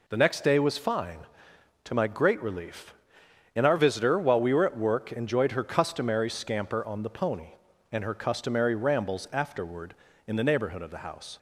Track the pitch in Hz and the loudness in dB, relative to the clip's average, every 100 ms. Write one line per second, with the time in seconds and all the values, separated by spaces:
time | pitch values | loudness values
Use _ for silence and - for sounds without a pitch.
0 | _ 107 156 - 147 143 143 - - 226 | _ 2 4 4 4 4 4 0 -2 -2
1 | 92 82 82 - - - _ _ - 120 | -4 -10 -16 -20 -20 -20 _ _ -4 0
2 | 110 107 165 226 113 90 85 - - - | 0 2 2 2 -4 -6 -10 -16 -20 -20
3 | _ - - _ _ 113 139 165 151 110 | _ -20 -20 _ _ 2 4 6 4 4
4 | 120 180 151 120 123 139 190 117 110 117 | 2 2 4 4 4 4 2 2 0 0
5 | - 120 117 123 135 117 117 - 165 - | -2 -8 -2 0 2 0 0 0 0 -2
6 | 123 110 113 - - 110 98 110 110 107 | -2 0 -2 -6 -4 -4 -2 -4 -4 -6
7 | 107 - 180 98 80 - _ _ _ 110 | -8 -4 -4 -4 -10 -20 _ _ _ -6
8 | 104 107 - 117 - 117 120 110 131 139 | -4 -4 -2 -2 -2 0 2 2 0 0
9 | 95 92 - 135 147 - 85 85 85 - | 0 -6 -6 -6 -4 -6 -8 -10 -12 -16
10 | _ _ - 110 131 147 104 87 82 85 | _ _ -6 0 2 0 -2 -8 -10 -10
11 | 82 78 - - | -12 -14 -16 -16